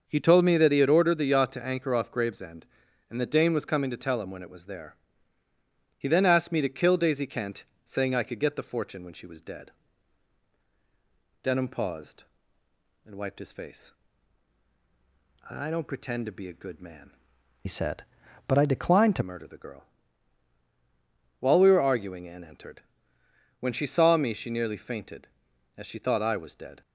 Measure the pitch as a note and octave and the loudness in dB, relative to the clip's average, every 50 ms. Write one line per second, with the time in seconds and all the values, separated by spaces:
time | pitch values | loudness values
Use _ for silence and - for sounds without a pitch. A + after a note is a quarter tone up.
0 | _ _ - D3 - E3 E3+ F3+ F3 F3+ F3 D#3+ D#3+ D3+ C#3+ C#3+ C#3+ B2+ D3 E3 | _ _ -4 2 6 8 8 8 8 6 6 6 6 6 6 4 6 6 6 6
1 | E3+ E3 F3 D3+ D3 C3+ C#3 C3+ C3+ B2+ - B2+ A#2 C3 C3 C3 - C#3 B2 A#2 | 6 4 2 0 0 2 2 2 2 0 -2 -10 -6 -6 -6 -6 -4 -2 -2 -2
2 | - - - B2 A#2 A#2 G#2 - F#2+ E2 E2 E2 - _ _ _ _ _ _ _ | -2 -2 -2 -2 -2 -2 -4 -8 -14 -14 -14 -18 -20 _ _ _ _ _ _ _
3 | _ _ A2 A#2+ B2+ B2 D3 D#3 D#3+ E3+ E3 D3+ - - D#3+ C#3+ C#3 C3 B2 A2+ | _ _ -6 -6 -4 0 2 2 2 4 2 -2 -2 -2 -2 -2 -2 -4 -6 -6
4 | - C3+ B2+ A#2 F#2+ F#2 F#2+ F#2 F2+ E2+ F2+ F2+ F2+ F#2+ G2 F2 D#2 D2 - _ | -4 -4 -2 -2 -4 -8 -10 -12 -12 -14 -16 -18 -12 -12 -12 -12 -12 -16 -18 _
5 | _ _ _ _ _ _ _ _ _ _ _ _ _ _ _ _ _ _ _ _ | _ _ _ _ _ _ _ _ _ _ _ _ _ _ _ _ _ _ _ _
6 | - C3+ D3+ F3+ G3 F#3 F3 E3+ - - E3+ D#3+ C#3 C3 C3+ - F3 F3+ F#3 F3 | -2 0 2 4 4 4 4 4 2 0 -2 -2 -2 -2 -2 2 2 2 4 4
7 | E3+ E3 D3 C3 C#3+ B2 - C3 G#2 G2+ G2+ - - _ _ _ _ - - C#3 | 2 0 0 -2 -4 -6 -4 -6 -6 -6 -8 -12 -18 _ _ _ _ -8 -2 -2
8 | C3 C3 B2+ B2 A2 - A#2+ G#2 D3 D3 D3 - A#2+ - - A#2+ G#2 - - F#2 | 0 0 0 -2 -2 -4 -4 -2 -2 -2 -2 -4 -10 -6 -6 -6 -6 -6 -10 -14
9 | F2+ F2 E2 - - F2 E2 D#2+ _ - F2 - - - _ _ _ _ _ _ | -12 -14 -16 -16 -16 -16 -16 -16 _ -14 -14 -14 -14 -20 _ _ _ _ _ _
10 | _ _ _ _ _ _ _ _ _ _ _ _ _ _ _ _ _ _ _ _ | _ _ _ _ _ _ _ _ _ _ _ _ _ _ _ _ _ _ _ _
11 | _ _ _ _ _ _ _ _ - C3 B2+ C3 C3 B2+ - - A2 F#2 E2 D#2 | _ _ _ _ _ _ _ _ -2 -2 0 0 -2 -4 -4 -4 -4 -4 -4 -8
12 | D2+ - - - - _ _ _ _ _ _ _ _ _ _ _ _ _ _ _ | -12 -16 -20 -20 -20 _ _ _ _ _ _ _ _ _ _ _ _ _ _ _
13 | _ G#2+ G2+ G2 G2+ G2 _ - G2+ - - - F2 C#2+ - - - - _ _ | _ -16 -10 -8 -8 -8 _ -10 -14 -14 -12 -12 -14 -14 -14 -20 -20 -20 _ _
14 | _ _ _ _ _ _ _ _ _ _ _ _ _ _ _ _ _ _ _ _ | _ _ _ _ _ _ _ _ _ _ _ _ _ _ _ _ _ _ _ _
15 | _ _ _ _ _ _ _ _ _ - - B2+ C#3 D#3 D#3+ E3+ D3 - C#3 - | _ _ _ _ _ _ _ _ _ -14 -12 -10 -6 -6 -6 -6 -6 -6 -10 -8
16 | - - A#2+ A#2+ A#2 G#2+ F#2 G2 G2 F#2 E2+ _ - F#2+ E2+ D#2 F2+ E2+ D#2+ D2 | -6 -6 -6 -4 -6 -8 -8 -10 -12 -12 -12 _ -12 -14 -12 -12 -16 -16 -16 -18
17 | C#2+ C#2+ _ _ _ _ _ _ _ _ _ _ _ F#2+ - - E2 D2+ D#2+ - | -20 -20 _ _ _ _ _ _ _ _ _ _ _ -2 -2 0 0 -4 -4 -8
18 | - _ _ _ _ - - - _ - C3+ C#3 D3 C#3+ C3+ - - - F3 G3 | -14 _ _ _ _ -20 -20 -18 _ 2 4 4 4 2 0 -2 2 4 6 6
19 | A3 A3+ F#3 - G2+ F#2 F2+ E2+ D#2 - - - - C#2+ C2+ C#2 - _ _ _ | 6 4 2 0 -4 -4 -8 -12 -14 -16 -18 -16 -16 -16 -16 -16 -20 _ _ _
20 | _ _ _ _ _ _ _ _ _ _ _ _ _ _ _ _ _ _ _ _ | _ _ _ _ _ _ _ _ _ _ _ _ _ _ _ _ _ _ _ _
21 | _ _ _ _ _ _ _ _ C3 C3 D3 F3+ F#3+ F#3+ F#3+ F3+ C#3 C3+ C3 A#2 | _ _ _ _ _ _ _ _ 2 4 6 8 8 8 6 6 4 2 0 0
22 | G2 G2 F#2 F2+ F2 F2 F2 F2+ F2 D#2 D2+ - E2 D#2 D2+ - _ _ _ _ | -2 -8 -10 -10 -12 -12 -14 -14 -16 -16 -18 -18 -18 -18 -18 -20 _ _ _ _
23 | _ _ _ _ _ _ _ _ _ _ _ _ - B2+ A#2+ - D3+ C3 - - | _ _ _ _ _ _ _ _ _ _ _ _ -6 -4 -4 -4 -6 -2 4 4
24 | E3 E3 E3+ D#3+ D3 A#2+ G#2+ - - A#2 A#2 A#2 A#2 A2 G#2+ G2+ - - A#2+ G#2+ | 6 6 6 4 2 -2 -4 -6 -8 -6 -4 -4 -2 -4 -4 -8 -8 -8 -8 -8
25 | F#2+ - - C2+ - _ _ _ _ _ _ _ _ _ _ - G#2+ - - D3 | -8 -12 -16 -16 -16 _ _ _ _ _ _ _ _ _ _ -16 -14 -12 -12 -6
26 | - C3 A#2+ G#2+ G#2+ A2+ A2 F#2+ D#2+ D2+ - - D#2+ C#2+ C#2 - _ _ | -2 -2 0 0 0 -2 -2 -4 -6 -10 -14 -16 -16 -16 -16 -20 _ _